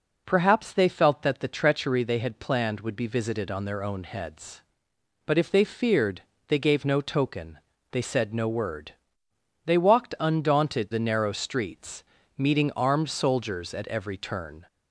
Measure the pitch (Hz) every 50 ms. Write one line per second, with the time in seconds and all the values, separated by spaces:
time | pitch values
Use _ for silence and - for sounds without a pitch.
0 | _ _ _ _ _ - 185 180 170 196 208 220 - - - - 185 180 - -
1 | 165 147 143 _ - 143 131 _ - 131 - - - 151 151 - - 143 127 123
2 | 120 110 120 117 113 127 110 _ - - 131 123 117 110 107 98 101 113 104 98
3 | 120 110 117 123 107 113 110 107 98 90 98 98 101 101 101 101 98 104 101 95
4 | 90 - - 104 85 80 78 - - - - - _ _ _ _ _ _ _ _
5 | _ _ _ _ _ - 151 165 160 - - 196 208 - - - 247 240 208 151
6 | 113 101 92 - _ _ _ _ _ _ 151 143 127 151 147 139 - 143 139 143
7 | 139 - - 156 135 - - 90 82 82 80 - _ _ _ _ _ _ - 127
8 | 120 - - 135 113 104 110 117 113 113 113 117 107 90 78 76 76 - - _
9 | _ _ _ _ _ _ _ _ _ _ _ _ _ 165 170 175 170 196 220 247
10 | 247 - - - 160 160 160 160 143 156 143 143 156 143 - 131 104 - 113 113
11 | 113 113 110 110 110 104 98 - - - - 131 107 85 - _ - - - -
12 | _ _ _ _ _ _ _ - 135 143 151 147 147 143 - - 123 131 139 151
13 | 160 139 - - - 135 131 127 110 110 95 87 87 - - 87 107 - 110 110
14 | 95 104 95 95 - - 113 95 82 76 73 78 87 _ _ _ _ _